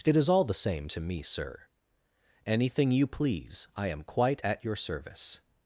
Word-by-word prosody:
It 155 0 +6
is 155 +2 +5
all 190 +1 +7
the - - -2
same 80 -9 -1
to - - -4
me, 85 0 -5
sir. - - -5 0.8
Anything 125 +5 +3
you 135 +3 +5
please. 125 - -3
I 100 -1 -2
am 75 -4 -6
quite 125 - +1
at 105 +2 -1
your 110 -2 -3
service." - - -4
115 Hz, 180 wpm, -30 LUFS, 90-140 Hz, 0.8 s, all